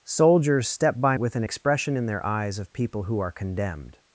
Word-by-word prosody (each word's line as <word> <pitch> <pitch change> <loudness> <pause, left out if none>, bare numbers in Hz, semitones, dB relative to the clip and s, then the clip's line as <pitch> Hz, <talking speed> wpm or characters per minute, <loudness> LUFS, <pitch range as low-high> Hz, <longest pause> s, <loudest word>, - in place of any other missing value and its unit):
Soldiers 150 -6 +5
step 155 -3 +1
by 135 0 +3
with 120 0 -3
an 115 - -1
expression 145 +5 0
in 120 -3 -2
their 105 -2 -4
eyes 105 -1 -3
of 95 -4 -11
people 110 -5 -4
who 110 0 -2
are 90 -2 -4
condemned. 90 -8 -7
115 Hz, 205 wpm, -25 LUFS, 100-135 Hz, -, Soldiers